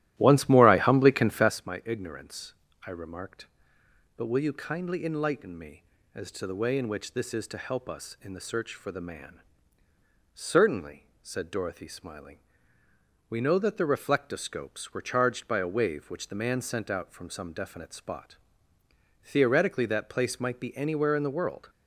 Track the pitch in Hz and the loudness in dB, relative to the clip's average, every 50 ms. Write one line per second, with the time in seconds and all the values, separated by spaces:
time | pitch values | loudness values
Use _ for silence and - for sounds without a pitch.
0 | _ _ _ _ 110 127 143 135 - - 135 127 120 110 95 87 - 120 131 135 | _ _ _ _ 8 8 8 8 6 8 10 12 12 12 10 8 6 6 6 8
1 | 131 139 131 - 123 107 - - 113 107 - - _ - 90 92 _ 113 117 107 | 8 6 6 6 0 0 4 4 2 2 2 0 _ -10 -10 -10 _ -8 -6 -6
2 | 95 82 73 67 71 73 - - - - _ _ _ _ _ _ - 95 92 85 | -8 -12 -12 -14 -16 -14 -16 -16 -16 -16 _ _ _ _ _ _ -14 -12 -12 -12
3 | 82 80 85 87 95 95 - - - _ _ _ _ _ _ _ _ _ _ _ | -12 -12 -10 -12 -12 -12 -14 -20 -20 _ _ _ _ _ _ _ _ _ _ _
4 | _ _ _ - 120 113 120 135 151 151 139 - - - 151 175 180 175 180 175 | _ _ _ -10 -6 -2 -2 0 0 -2 -6 -6 -8 -8 -6 -6 -4 -6 -6 -4
5 | - 165 160 151 151 151 143 - - 95 87 82 82 76 71 - _ _ _ _ | -4 -4 -4 -2 -2 -2 -2 -4 -10 -14 -14 -14 -14 -16 -18 -20 _ _ _ _
6 | _ _ _ - 101 - - - 104 95 92 98 113 120 131 139 123 110 104 98 | _ _ _ -14 -14 -12 -10 -10 -8 -8 -4 -2 -2 -2 0 -2 -2 -4 -6 -6
7 | - - _ 127 117 - - 113 104 - - 104 - - 127 123 - - 80 73 | -8 -8 _ -6 -6 -4 -6 -8 -8 -8 -12 -12 -8 -6 -6 -6 -6 -8 -12 -12
8 | - - - _ - 101 92 87 - - - 117 113 - - - - 104 87 92 | -12 -18 -18 _ -14 -14 -14 -12 -10 -6 -6 -6 -6 -8 -14 -12 -12 -10 -8 -8
9 | 87 87 82 73 69 69 - - _ _ _ _ _ _ _ _ _ _ _ _ | -10 -10 -12 -14 -16 -20 -20 -20 _ _ _ _ _ _ _ _ _ _ _ _
10 | _ _ _ _ _ _ _ - - - - 160 208 220 139 95 76 73 73 - | _ _ _ _ _ _ _ -14 -12 2 4 4 4 4 2 -4 -8 -12 -16 -18
11 | _ _ _ _ _ - - 98 87 82 - 98 90 85 - - - 78 - - | _ _ _ _ _ -10 -10 -10 -8 -6 -6 -6 -6 -6 -8 -12 -16 -16 -16 -16
12 | - 90 78 73 69 71 73 _ _ _ _ _ _ _ _ _ _ _ _ _ | -16 -16 -16 -16 -18 -20 -20 _ _ _ _ _ _ _ _ _ _ _ _ _
13 | _ _ _ _ _ _ 113 113 123 143 170 196 208 208 196 - 180 143 139 - | _ _ _ _ _ _ -6 -2 2 2 2 2 2 -2 -2 -2 0 0 0 0
14 | - - 143 - - _ 98 - - - - 82 71 67 _ - - - _ 98 | 2 0 0 0 0 _ -10 -10 -8 -10 -10 -10 -12 -10 _ -16 -16 -12 _ -10
15 | - - - 123 123 123 113 - - - 117 101 92 87 92 117 117 92 76 73 | -8 -2 0 2 2 2 0 -4 -8 -4 -4 -2 -2 -2 0 0 0 0 -2 -6
16 | - - 87 - - _ 101 101 113 123 127 127 123 - - 117 101 - 101 92 | -10 -14 -12 -12 -12 _ -8 -6 -4 -2 -4 -4 -4 -6 -6 -6 -4 -4 -6 -6
17 | 85 _ - - 90 85 - - 95 85 80 - 98 - - 85 82 - - - | -6 _ -14 -16 -14 -12 -10 -10 -10 -10 -8 -10 -10 -10 -10 -16 -16 -16 -16 -14
18 | _ - 87 69 - _ - _ _ _ _ _ _ _ _ _ _ _ _ _ | _ -10 -10 -10 -12 _ -20 _ _ _ _ _ _ _ _ _ _ _ _ _
19 | _ _ _ _ _ - - 143 135 120 127 156 185 190 - - 120 104 110 107 | _ _ _ _ _ -2 4 4 4 6 6 4 2 2 0 -2 0 0 0 -2
20 | - _ - 127 127 120 - - 123 123 120 - - 120 - 127 143 156 156 147 | -2 _ -2 -2 -2 -2 -2 -4 -4 -6 -4 -6 -10 -10 -8 -6 -4 -4 -2 0
21 | 151 147 147 147 147 139 131 165 180 110 69 - - - _ _ _ | 0 0 0 0 -2 -2 -4 -4 -4 -4 -6 -10 -18 -20 _ _ _